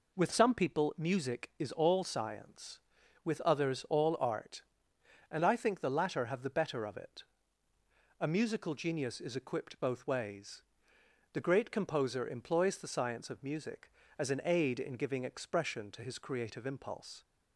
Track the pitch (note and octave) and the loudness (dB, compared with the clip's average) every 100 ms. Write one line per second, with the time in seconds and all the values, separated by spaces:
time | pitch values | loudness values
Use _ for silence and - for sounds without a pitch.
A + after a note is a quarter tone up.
0 | _ - E3 - A#3+ A#3+ F3 - D3+ - | _ 0 2 6 6 6 2 4 0 0
1 | D#3+ F#3+ B2+ A#2+ - _ D3 - D#3+ F#3 | 0 2 0 -4 -8 _ -6 2 4 4
2 | F3 - A2 G#2 - - - - _ _ | 0 -2 -4 -6 -14 -18 -16 -18 _ _
3 | _ _ E3 D3+ E3+ C#3+ C#3 C3 - D3+ | _ _ -4 0 4 4 4 0 0 4
4 | D#3 E3 B2 G#2+ - - _ _ _ _ | 4 4 0 0 -6 -18 _ _ _ _
5 | _ - _ D#3 F3 A#3 A3+ F#3+ C#3 C#3 | _ -20 _ 2 4 4 0 0 0 2
6 | F3+ D3+ A#2+ C3+ C3 - D#3 B2+ G#2+ F#2+ | 0 0 -2 -4 -2 0 0 -2 -6 -8
7 | - - - _ _ _ _ _ _ _ | -14 -18 -20 _ _ _ _ _ _ _
8 | _ _ D3+ F3 A#3 A3 F3+ C#3+ E3 E3 | _ _ 2 2 2 0 -4 -4 -2 -2
9 | B2+ - C3+ B2+ - E3 - - C3+ A#2+ | -2 -4 -6 -8 -4 -6 -6 -4 -2 -2
10 | - C3 G#2 G2+ G2+ - _ _ _ _ | 0 0 -2 -8 -14 -18 _ _ _ _
11 | _ _ _ - - F#3 A#3 A3 F3 D3+ | _ _ _ -4 2 2 2 -4 0 0
12 | C3 B2+ A#2+ B2 - E3 F#3+ - - - | 0 -2 -4 -6 0 2 2 0 -6 -2
13 | B2 A#2 - A2+ C3+ D#3 C3+ - - _ | -2 -2 -8 -8 -6 -6 -6 -12 -18 _
14 | - - C3 C3+ D#3+ F3 D3 B2 - B2 | -20 -6 -2 0 2 4 2 0 -6 -4
15 | C#3 C3+ B2+ - - E3+ D3+ - G#2 - | -2 -2 -4 -8 -2 0 0 -6 -10 -10
16 | B2 - - B2+ A2+ B2 B2 C3+ - - | -10 -10 -6 -4 -4 -6 -8 -8 -8 -10
17 | - - _ _ _ | -12 -18 _ _ _